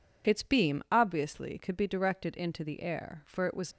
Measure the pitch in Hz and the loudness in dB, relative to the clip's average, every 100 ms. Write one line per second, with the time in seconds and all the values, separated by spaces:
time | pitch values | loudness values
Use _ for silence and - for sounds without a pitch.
0 | _ _ - 214 - 269 160 143 - 226 | _ _ 2 2 4 4 4 2 2 4
1 | 220 170 147 - - - - 180 202 190 | 4 0 -4 -6 -8 -6 -6 -2 -2 2
2 | 190 185 175 - 175 - 151 - 175 156 | 0 0 -6 -4 -6 -4 -8 -6 -6 -6
3 | - 160 - - 180 - 175 | -8 -14 -10 -2 -2 -2 -8